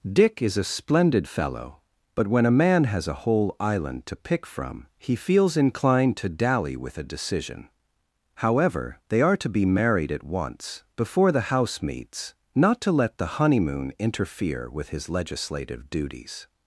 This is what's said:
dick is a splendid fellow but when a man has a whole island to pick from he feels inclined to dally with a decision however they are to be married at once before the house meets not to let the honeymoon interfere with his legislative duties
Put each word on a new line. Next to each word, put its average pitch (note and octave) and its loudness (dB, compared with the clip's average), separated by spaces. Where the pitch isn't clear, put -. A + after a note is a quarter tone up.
dick F3 4
is G#2 0
a G2 0
splendid D3 2
fellow C2 -6
but A2+ 0
when A#2+ 4
a A#2+ 6
man F3 4
has G2+ -2
a D2+ -4
whole G#2+ 2
island D#2+ -2
to - -10
pick - -4
from - -10
he - -4
feels F3+ 2
inclined C3 2
to G2 -4
dally F#2+ -2
with B1+ -10
a D2+ -8
decision C2+ -8
however A2+ 0
they A2 2
are F3 4
to - -6
be G2 2
married F#2+ 2
at D2 -6
once D2 -8
before F3+ 2
the B2+ 0
house C3 0
meets - -8
not G3 4
to G3+ 0
let C3+ 2
the F2 -4
honeymoon D2+ 2
interfere F2 -4
with D2 -8
his D2+ -8
legislative C#2+ -6
duties C2+ -8